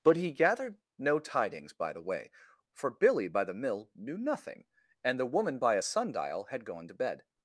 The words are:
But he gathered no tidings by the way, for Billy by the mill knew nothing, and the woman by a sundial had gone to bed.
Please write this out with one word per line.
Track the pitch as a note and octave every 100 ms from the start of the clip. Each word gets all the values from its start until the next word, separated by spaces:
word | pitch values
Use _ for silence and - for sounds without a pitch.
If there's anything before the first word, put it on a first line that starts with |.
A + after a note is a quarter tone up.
But | D#3 E3
he | F3+
gathered | C#3+ E3+ B3 C4 G3+ _ -
no | C#3 D3+
tidings | D3+ C3+ G#2 D#2+ D2
by | - E2
the | D#2
way, | E2+ F2 A1 - - _ _
for | - C#3
Billy | A#2 A3+ G3 F#2
by | F#2+
the | F#2
mill | F#2+ C3 G2+ A2 -
knew | A2 F#3
nothing, | C4 C#4+ - - _ _ _ _
and | B2+ B2+
the | B2+
woman | D#3+ G#3 C3
by | A#2+ G#2
a |
sundial | - G#3+ A#3 G2+ D2 E2 G#2
had | B2+
gone | G#2 E2+ E2+
to |
bed. | F#2 B2+ D2+ _ _